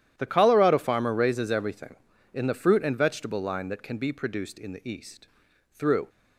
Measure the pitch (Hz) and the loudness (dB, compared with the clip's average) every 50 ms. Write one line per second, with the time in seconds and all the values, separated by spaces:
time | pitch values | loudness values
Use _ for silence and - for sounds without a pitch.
0 | _ _ _ _ 135 - - 170 202 233 240 214 196 180 156 143 - - 120 117 | _ _ _ _ -10 0 4 4 6 6 6 6 6 6 4 4 2 0 -2 0
1 | 117 117 110 110 120 127 120 123 120 107 113 110 104 104 95 _ - - - _ | 0 0 0 2 2 2 2 -2 -2 -2 -2 -2 -2 -4 -8 _ -18 -20 -20 _
2 | _ _ _ _ _ _ - 127 127 131 117 - - 170 208 202 - 151 123 113 | _ _ _ _ _ _ -8 -4 -4 -4 -4 0 2 2 2 4 2 -4 -2 0
3 | 143 156 - - - 110 107 101 95 95 92 92 92 92 101 - - - 120 110 | 0 -2 -2 -6 -10 -6 -6 -4 -4 -4 -4 -4 -6 -6 -8 -10 -8 -10 -8 -6
4 | 131 143 143 - - 120 104 104 95 - - - 107 101 92 92 _ 120 107 - | -6 -6 -6 -6 -8 -6 -6 -6 -8 -10 -12 -14 -12 -12 -12 -10 _ -12 -12 -12
5 | - - - _ - _ _ _ _ _ _ _ _ _ _ _ 143 151 135 92 | -14 -20 -20 _ -20 _ _ _ _ _ _ _ _ _ _ _ 0 0 0 0
6 | - - _ _ _ _ _ | 0 -6 _ _ _ _ _